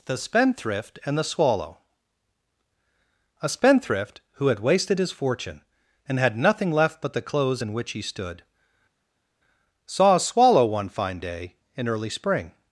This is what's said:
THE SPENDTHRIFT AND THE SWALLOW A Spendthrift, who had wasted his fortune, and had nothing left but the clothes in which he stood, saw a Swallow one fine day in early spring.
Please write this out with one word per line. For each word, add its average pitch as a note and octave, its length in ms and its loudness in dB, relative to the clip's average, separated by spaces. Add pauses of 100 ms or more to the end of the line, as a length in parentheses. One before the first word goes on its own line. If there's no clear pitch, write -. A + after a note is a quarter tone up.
THE C3 120 -6
SPENDTHRIFT A#2+ 880 -2
AND C#3+ 100 -2
THE D#3 80 -2
SWALLOW G2+ 540 0 (1700)
A - 60 -4
Spendthrift, F3 720 2 (120)
who C#3 140 -2
had A2+ 120 2
wasted F3 380 2
his F#3 140 -2
fortune, A2 500 -6 (460)
and C3 100 -4
had B2 180 2
nothing F#3 360 0
left D#3 320 0
but C#3+ 100 -8
the A#2 80 -2
clothes C3+ 400 -2
in G#2+ 140 -6
which A#2 180 -6
he A2 100 -8
stood, F2+ 420 -10 (1400)
saw F#3+ 300 4
a - 40 2
Swallow A3+ 460 4
one G#2 220 -4
fine F#2+ 300 -6
day F2 360 -10 (200)
in A#2+ 140 -6
early A2 220 -4
spring. B2 420 -6 (180)